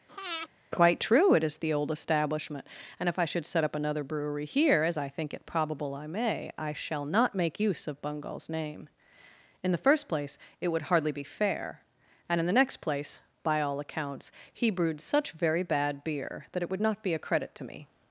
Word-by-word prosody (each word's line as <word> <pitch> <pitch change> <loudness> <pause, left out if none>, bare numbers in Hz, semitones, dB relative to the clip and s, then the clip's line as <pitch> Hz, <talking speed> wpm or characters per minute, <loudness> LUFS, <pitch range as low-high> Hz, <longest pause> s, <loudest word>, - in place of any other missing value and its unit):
"Quite 170 -1 +6
true; 315 - +7
it 160 - +4
is 155 -1 0
the 160 -1 -1
old 145 0 0
establishment; 155 -1 -1 0.3
and 180 - -1
if 175 +1 0
I 175 - +4
should 165 0 -2
set 165 -1 +1
up 150 - 0
another 150 0 -1
brewery 145 0 -4
here, 280 - +5
as 165 +1 +1
I 145 -1 -1
think 145 +2 -5
it - - -10
probable 155 -3 -2
I 145 +2 -8
may, 220 +8 -2
I 155 -1 -3
shall 145 0 -4
not 215 +9 +3
make 175 0 0
use 205 -7 0
of 145 0 -8
Bungall's 150 +1 -6
name. 155 -2 -5 0.8
In 185 - +3
the 170 - -2
first 290 +1 +6
place 145 -3 -3 0.2
it 175 - 0
would 165 -1 0
hardly 160 -4 +3
be 145 -1 -7
fair; 205 +7 -2 0.5
and 170 0 +3
in 165 - +1
the 180 - +2
next 265 +2 +5
place, 145 -2 -3 0.2
by 155 -1 +2
all 140 -1 -1
accounts, 145 -2 -6 0.2
he 235 -2 +2
brewed 165 -5 0
such 290 - +1
very 165 +1 +1
bad 145 -4 -1
beer 150 -4 -5
that 180 - -1
it 175 - -3
would 190 +3 -2
not 215 -1 +1
be 180 -5 +1
a - - -1
credit - - -1
to - - -8
me. - - -12
155 Hz, 210 wpm, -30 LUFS, 150-180 Hz, 0.8 s, true